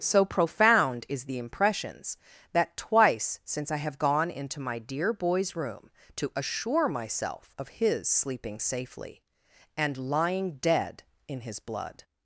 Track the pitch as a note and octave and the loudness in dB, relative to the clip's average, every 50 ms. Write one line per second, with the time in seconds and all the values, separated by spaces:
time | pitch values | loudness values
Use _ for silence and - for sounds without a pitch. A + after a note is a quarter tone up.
0 | - - - G3+ G3 G3 - G3 E3+ D#3+ - - G#3+ A3+ A#3 G#3 D#3 C3+ B2 A#2+ | -2 6 6 6 4 6 4 2 2 2 4 4 6 6 8 6 4 2 0 -6
1 | - - C#3+ C3 C3+ C#3 C3 B2 A#2+ A#2+ - - G3 G#3+ G3+ - - A2 D2 B1+ | -6 -6 -6 -6 -4 -6 -6 -6 -6 -8 0 2 2 2 2 0 -6 -8 -10 -10
2 | - - - _ _ - - - - _ - E3+ D#3+ - _ - - - A3 A3+ | -10 -10 -10 _ _ -20 -20 -20 -20 _ 2 2 2 2 _ -14 -6 2 6 6
3 | A3 F3 A#2+ A2 - - - - _ - - D3+ D3 - D#3 D3 D3 D3+ C#3 _ | 8 6 6 2 -4 -6 -6 -10 _ -8 -6 -6 -4 -4 -4 -2 -2 -4 -2 _
4 | D#3 C#3+ C#3+ D3+ E3 F3 - - C#3 C#3 - D3+ C3+ B2+ A#2+ A#2+ A2 B2 C3+ C#3 | 2 2 4 2 0 -2 -4 -8 -8 -8 -8 -8 -6 -6 -6 -8 -8 -8 -4 -2
5 | E3 G#3 A#3 - F3+ F3 F3+ F#3 F#3+ - - E3+ D3 A#2+ G2+ - - - _ _ | 0 -2 -2 0 0 0 0 0 0 -2 -4 -4 -4 -4 -6 -10 -16 -20 _ _
6 | - - - - D#3+ - _ C#3+ C#3+ - - - - A3+ C4+ E4 D#4+ A#3 D3 B2 | -20 -16 -6 -4 -4 -4 _ -4 -4 -4 -6 -4 -2 0 0 2 2 2 0 -2
7 | A2+ G#2 - - - F2 C2 - - _ _ - C3+ - - - A3+ G#3+ D#3+ G#2+ | -4 -4 -4 -4 -4 -4 -6 -8 -16 _ _ -12 -12 -12 -4 0 2 2 2 2
8 | F2 - - - - C#3 C3 B2 - A2 G#2 G#2+ - - C3 B2+ B2+ - - - | 0 0 0 0 0 -2 -6 -4 -6 -8 -6 -4 -4 -4 -2 -4 -6 -6 -10 -12
9 | A1 - - _ _ _ _ _ _ _ _ - - _ _ - D3+ D3 C#3 C3 | -12 -12 -14 _ _ _ _ _ _ _ _ -20 -20 _ _ -2 -2 -2 -2 -4
10 | C3 C3 C#3+ D3+ E3 F3 F#3 F#3+ F#3+ F#3 D3+ C3 - E3 E3 C3+ G2 F2+ - - | -4 -2 0 2 2 2 0 -2 -2 -4 -6 -2 2 2 4 4 2 -2 -6 -14
11 | _ _ _ _ _ - C#3 B2+ A2 A#2 G#2 - _ - A2 G2+ F2+ E2+ F2+ - | _ _ _ _ _ -10 -8 -8 -6 -8 -10 -8 _ -6 -6 -6 -6 -8 -10 -14
12 | - _ _ _ _ | -20 _ _ _ _